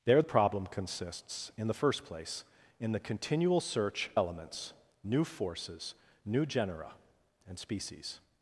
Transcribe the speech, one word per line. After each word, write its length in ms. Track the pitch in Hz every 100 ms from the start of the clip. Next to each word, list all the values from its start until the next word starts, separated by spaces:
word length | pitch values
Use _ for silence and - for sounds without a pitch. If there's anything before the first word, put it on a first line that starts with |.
There 160 | - 139
problem 420 | 160 120 101 101 95
consists, 840 | - 92 - 87 - - - - -
in 100 | 110
the 60 |
first 300 | 107 143 -
place, 400 | - 82 80 - - _ - _
in 120 | 113
the 80 | 107
continual 600 | - 107 - 156 175 175
search' 500 | - 120 101 - -
elements,' 580 | - 87 85 80 - - - _ _
new 220 | 98 131
forces, 720 | 160 - 92 82 - 85 - - _ _
new 200 | 101 120
genera, 500 | 151 131 98 82 76 - _ _ _ _ -
and 120 | 92
species. 640 | - 101 - 82 - - _ _